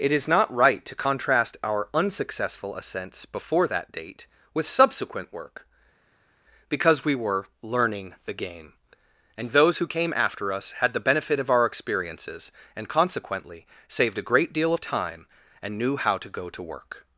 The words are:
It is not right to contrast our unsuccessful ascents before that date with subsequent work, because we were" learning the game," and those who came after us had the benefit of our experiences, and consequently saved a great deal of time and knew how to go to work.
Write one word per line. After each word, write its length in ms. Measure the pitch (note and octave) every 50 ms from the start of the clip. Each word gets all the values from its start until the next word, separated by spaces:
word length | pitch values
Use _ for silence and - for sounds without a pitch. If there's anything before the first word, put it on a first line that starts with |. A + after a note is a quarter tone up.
It 100 | D3 C#3
is 160 | D3 D3 C3
not 240 | D3+ E3 F#3+ G#3+ -
right 320 | B2 A#2+ B2 C#3 A2 F2+ _
to 200 | - - - -
contrast 540 | C3+ C3+ B2 - - C3+ A#2+ A#2 - - -
our 280 | - A2 G#2+ G#2 G#2 - -
unsuccessful 800 | D#3 F#3 G3+ - - C3 - - - G#2 G2 - - - G2+ -
ascents 480 | - - - - F#2+ F#2 F#2 - - -
before 420 | _ - G2+ - - D#3+ F3 F3+
that 240 | - G2 F2 - _
date 360 | - E2 D#2+ F2+ - - - _ _ _ _ _ _
with 120 | D3+ D#3
subsequent 640 | - - - C4 A3 - - - - - G2+ F2 _
work, 380 | - F2 D#2 - _ - - _ _ _ _ _ _ _ _ _ _ _ _ _ _ _ _ _ _ _ _ _
because 340 | D3+ C#3 - E3 D#3+ C3+ -
we 100 | D#3 C#3
were" 340 | B2 A2+ G#2 G2 G2 G2 _ _ _
learning 520 | - A2 A#2+ B2 A#2+ A2+ G#2+ G2+ F#2+ F#2 - _ _
the 80 | -
game," 400 | G2+ F#2 G#2+ F2+ E2+ E2 D#2+ D2 _ _ _ _ - _ _ _ _ _ _ _ _
and 160 | - A#2 A#2
those 280 | A2+ C#3+ D3+ E3+ E3+ -
who 80 | F3
came 260 | D3+ - D#3+ E3+ E3 -
after 400 | - A#2 - - - G#2 G2 F#2+
us 180 | G2 - - - -
had 140 | B2+ B2 A#2
the 120 | C#3+ A#2
benefit 360 | C3 C#3 D#3 - - D3 C3+
of 80 | C3 C3
our 160 | B2+ A#2+ A#2+
experiences, 880 | A2+ - - - - G#2+ F#2+ F2+ E2+ E2 - - - D#2+ E2+ - - _ - - - _
and 140 | G#2+ A2
consequently 800 | - - D3+ F3 F#3 - - - - G2 F#2+ - E2+ E2+ E2+ _ _ - - _ _
saved 280 | - - B2+ A2+ G2
a 120 | G#2+ F#2 -
great 240 | A#2+ C3 E3+ - -
deal 200 | D#3 D#3+ E3
of 80 | E3 E3
time 460 | - - C#3 A#2 F#2 E2+ D#2+ E2 - _ _ _ _ _ _ _
and 160 | - G2+ G#2
knew 200 | G#2 A#2+ C3 C#3+
how 220 | C3 - A2 G2
to 120 | F#2 - G2+
go 220 | F#2 G2+ F2+ F2+
to 100 | - -
work. 420 | F2+ D#2+ D2+ C2 _ _ - - _ _ _